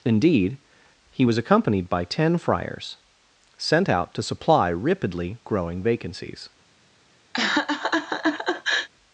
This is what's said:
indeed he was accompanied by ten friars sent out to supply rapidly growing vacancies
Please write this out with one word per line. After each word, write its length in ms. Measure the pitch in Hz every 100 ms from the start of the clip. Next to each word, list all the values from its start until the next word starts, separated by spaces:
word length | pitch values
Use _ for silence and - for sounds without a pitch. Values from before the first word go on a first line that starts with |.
indeed 520 | 127 110 156 131 92 135 _ _ _ _ _
he 160 | -
was 140 | 123 113
accompanied 520 | - 214 220 98 87
by 160 | 90
ten 320 | 87 - 156 170
friars 600 | - 90 - - - - _ _ _ _ _ _
sent 320 | - 156 185
out 260 | 92 82
to 80 | -
supply 480 | - - - 151 87
rapidly 680 | 87 131 190 107 87 87 113
growing 400 | - 104 85 90
vacancies 680 | 104 117 87 90 - - - _ _ _ _ _ _ _ _ - 208 294 - 294 - 320 - - - 294 - - - - - _ _